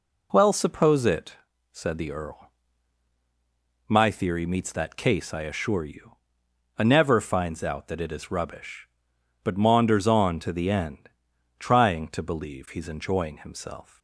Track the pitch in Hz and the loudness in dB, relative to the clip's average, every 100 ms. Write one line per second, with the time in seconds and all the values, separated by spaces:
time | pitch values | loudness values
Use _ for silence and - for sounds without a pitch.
0 | _ _ _ 196 208 190 185 - 156 147 | _ _ _ 4 4 4 -2 4 4 6
1 | 113 80 - - _ _ _ - - 80 | 4 0 -4 -20 _ _ _ -8 -6 -6
2 | 78 73 76 - - _ _ _ _ _ | -6 -8 -10 -14 -20 _ _ _ _ _
3 | _ _ _ _ _ _ _ _ _ 107 | _ _ _ _ _ _ _ _ _ 4
4 | 110 95 90 85 85 92 - 87 78 - | 4 2 -2 -2 -2 -4 -4 -6 -6 -2
5 | 131 90 - 80 78 - - 98 76 - | 0 0 -4 -8 -8 -6 -4 -4 -6 -12
6 | - _ _ _ _ _ _ - 110 147 | -20 _ _ _ _ _ _ 0 4 4
7 | 147 110 - 92 87 80 80 71 - 78 | 4 2 2 -2 -2 -6 -6 -8 -8 -8
8 | 82 73 - 90 80 - - - - _ | -6 -8 -6 -4 -4 -8 -16 -18 -20 _
9 | _ _ _ _ - 95 110 117 113 107 | _ _ _ _ -6 2 4 4 4 2
10 | 98 110 95 82 92 85 87 104 78 67 | 4 4 2 0 -6 -4 -2 -2 -4 -10
11 | _ _ _ _ _ _ - 123 113 82 | _ _ _ _ _ _ 2 4 4 2
12 | 78 - 82 80 76 67 67 92 80 78 | -6 -8 -6 -6 -8 -12 -12 -12 -10 -10
13 | - 95 80 73 - - - - - _ | -2 -2 -2 -8 -16 -14 -14 -16 -20 _